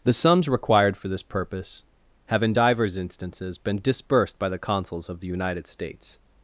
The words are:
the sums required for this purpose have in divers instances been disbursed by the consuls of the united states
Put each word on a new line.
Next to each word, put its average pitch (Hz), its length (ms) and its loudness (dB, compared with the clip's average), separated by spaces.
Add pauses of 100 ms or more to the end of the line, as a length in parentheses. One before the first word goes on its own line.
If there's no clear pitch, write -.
the 123 100 4
sums 170 340 4
required 104 500 4
for - 120 -8
this 95 120 -4
purpose - 640 -8 (420)
have 110 160 0
in 110 140 2
divers 117 420 2
instances 92 640 -8
been 101 240 -4
disbursed - 580 0
by 98 80 0
the 92 100 -4
consuls 92 520 -4
of 85 100 -10
the 92 80 -8
united 90 400 -4
states - 520 -12 (240)